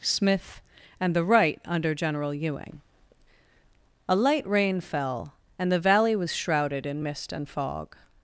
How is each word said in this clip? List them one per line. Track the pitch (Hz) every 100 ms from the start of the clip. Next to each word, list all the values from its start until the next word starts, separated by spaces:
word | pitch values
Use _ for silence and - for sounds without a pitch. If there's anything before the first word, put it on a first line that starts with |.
Smith, | - - 196 196 - - _ - - -
and | 185
the | 170
right | 170 226 160 -
under | - 170 156
General | 151 160 147 147
Ewing. | 143 160 143 - 143 _ _ _ _ _ _ _ _ _ _ _ _ -
A |
light | 185 254 302 -
rain | 202 196 185
fell, | - 151 135 123 147 _ _ -
and | 180
the | 180
valley | 185 202 226
was | 214 175
shrouded | - - 151 143 139
in | 143 147
mist | 151 147 -
and | 156 143
fog. | - 139 143 - - - _